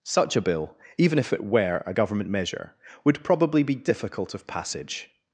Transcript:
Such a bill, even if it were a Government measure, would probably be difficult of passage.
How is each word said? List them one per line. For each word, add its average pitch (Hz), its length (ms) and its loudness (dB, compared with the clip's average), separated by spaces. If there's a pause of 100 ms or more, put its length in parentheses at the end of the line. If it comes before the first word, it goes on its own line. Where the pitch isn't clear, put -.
Such - 320 0
a 120 60 4
bill, 82 380 -2 (200)
even 156 220 4
if - 140 0
it - 120 -2
were 98 400 2
a 92 80 -6
Government 101 400 0
measure, - 460 -4 (300)
would 143 180 2
probably 156 400 2
be 139 120 0
difficult 107 600 -4
of - 120 -12
passage. - 680 -10 (200)